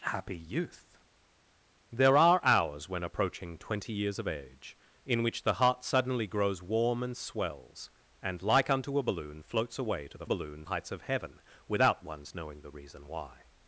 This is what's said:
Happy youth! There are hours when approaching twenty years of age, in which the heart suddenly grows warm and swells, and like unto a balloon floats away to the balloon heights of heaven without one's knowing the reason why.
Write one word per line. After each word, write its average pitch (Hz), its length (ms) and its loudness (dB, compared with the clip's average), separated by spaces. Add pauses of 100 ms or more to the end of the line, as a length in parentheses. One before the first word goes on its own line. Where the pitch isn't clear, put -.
Happy 98 300 -4
youth! 85 600 -8 (920)
There 135 260 6
are 170 260 8
hours 87 460 4
when 90 140 0
approaching 87 560 -2
twenty 110 340 -4
years 101 240 -2
of 104 100 -4
age, 69 480 -8 (300)
in 117 160 2
which 117 220 -2
the 107 100 4
heart 127 300 4
suddenly 127 420 2
grows 101 360 0
warm 117 420 2
and 123 120 -4
swells, 76 760 -6 (280)
and 90 220 -4
like 120 300 4
unto 139 260 0
a 139 60 0
balloon 78 400 -4
floats 117 340 -4
away 95 300 -4
to - 100 -16
the 85 80 -10
balloon 78 400 -4
heights 87 260 -4
of 92 120 -8
heaven - 380 -6 (280)
without 104 340 2
one's 78 320 -12
knowing 76 280 -10
the 73 80 -14
reason 73 360 -16
why. 76 380 -10 (240)